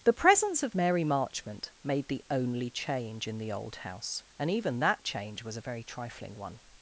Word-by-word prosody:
The 235 - +8
presence 375 - +7
of 230 -8 -1
Mary 175 -2 +4
Marchmont 130 -7 -1
made 140 -1 -1
the 135 -2 -4
only 125 -2 0
change 120 -4 -3
in 110 0 -6
the 110 -1 -5
old 100 - -7
house; - - -5 0.2
and 145 - -1
even 190 - 0
that - - +3
change 105 +2 -4
was 110 0 -8
a - - -9
very 120 -1 -7
trifling 120 0 -10
one. - - -11
130 Hz, 195 wpm, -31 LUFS, 115-175 Hz, 0.2 s, The